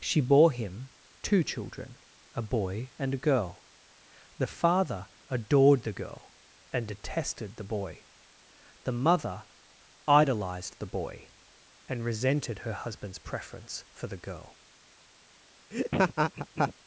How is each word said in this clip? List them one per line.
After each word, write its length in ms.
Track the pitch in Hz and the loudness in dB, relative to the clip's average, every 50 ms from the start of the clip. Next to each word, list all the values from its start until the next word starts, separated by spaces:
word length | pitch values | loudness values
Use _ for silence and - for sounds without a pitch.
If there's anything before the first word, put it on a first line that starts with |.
She 180 | - - - 156 | -4 2 2 2
bore 320 | 127 127 139 143 160 165 | 4 6 8 8 8 6
him 380 | 127 120 113 90 90 110 131 - - _ _ - - - | 4 -2 -8 -8 -8 -10 -12 -14 -16 _ _ -20 -20 -12
two 220 | - - 208 190 147 | -2 2 2 2 2
children, 540 | - - - 104 104 - - - - 117 - - - _ - - - - | 0 -4 -6 -8 -8 -8 -10 -12 -12 -14 -20 -20 -20 _ -20 -20 -8 -8
a 80 | - | -6
boy 500 | 110 104 127 113 98 92 95 110 127 - - | -4 -2 0 0 0 -2 -2 -4 -6 -8 -6
and 160 | - 139 131 135 | -4 -4 -2 -2
a 40 | |
girl. 480 | 127 - 156 135 120 95 87 87 - - - - - - _ - - - - - - - - - - | 0 2 2 2 2 2 -2 -8 -14 -20 -20 -20 -20 -20 _ -20 -20 -20 -20 -20 -20 -20 -20 -4 -4
The 80 | 143 | -4
father 600 | - - - - 170 175 190 190 147 110 92 90 - - - - - | -4 -2 2 2 4 4 4 2 0 -2 -8 -8 -12 -18 -20 -8 -4
adored 540 | 131 123 110 - 147 139 135 143 143 127 | -4 -4 0 4 6 8 8 8 8 6
the 100 | 107 113 | 2 -6
girl, 460 | 98 - 95 80 - - - - - - _ _ - _ - - | -6 -6 -8 -10 -10 -14 -18 -20 -20 -20 _ _ -20 _ -14 -4
and 140 | - 127 117 | -4 -4 -4
detested 720 | 104 101 - - - - 170 147 - - - 117 98 - | -4 -8 -8 -8 -4 -4 -4 -4 -4 -8 -8 -10 -10 -10
the 80 | - 101 | -12 -8
boy. 400 | 101 110 104 98 85 80 - - - - - - - - - _ - - - - - - - - | -4 -4 -4 -4 -6 -8 -12 -20 -20 -20 -20 -20 -20 -20 -20 _ -20 -20 -20 -20 -20 -20 -8 -6
The 80 | 135 | -4
mother 540 | 120 120 127 156 180 165 - 104 92 101 - - - - - _ - _ - _ - - - | -4 0 2 2 2 2 0 -6 -8 -8 -12 -18 -20 -20 -20 _ -20 _ -20 _ -20 -8 4
idolized 720 | - 147 147 151 139 123 107 101 92 90 90 90 - - _ | 6 8 8 8 6 2 0 -2 -4 -6 -6 -8 -12 -10 _
the 80 | 104 | -10
boy, 440 | 95 - 95 82 - - - - - - - - - - - - _ _ _ - - | -6 -4 -4 -4 -4 -8 -12 -18 -20 -20 -20 -20 -20 -20 -20 -20 _ _ _ -10 -8
and 160 | 131 120 117 | -6 -4 -2
resented 560 | 120 113 107 120 131 143 151 - - - - | -4 -2 0 0 2 2 0 -2 -4 -8 -6
her 140 | - 117 104 | -6 -8 -8
husband's 440 | - - 120 107 - - 98 92 - | -6 -8 -10 -10 -8 -12 -12 -12 -12
preference 680 | - - - 113 - - - 92 - - - - - - | -10 -10 -10 -10 -10 -12 -14 -16 -14 -12 -14 -14 -14 -16
for 140 | - - - | -14 -12 -10
the 120 | 101 98 90 | -10 -10 -10
girl. 400 | - 101 90 82 76 - - - - - - _ _ - - _ - - _ _ - _ - - - _ - - - _ 202 240 - - - - 190 180 - - 156 160 - - 139 - - - 151 - - _ _ | -10 -12 -12 -12 -14 -18 -20 -20 -20 -20 -20 _ _ -20 -20 _ -20 -20 _ _ -20 _ -20 -20 -20 _ -20 -20 -20 _ -6 -6 -4 -2 2 2 2 0 2 0 0 0 -2 -8 -12 -10 -2 -2 -2 -2 -2 _ _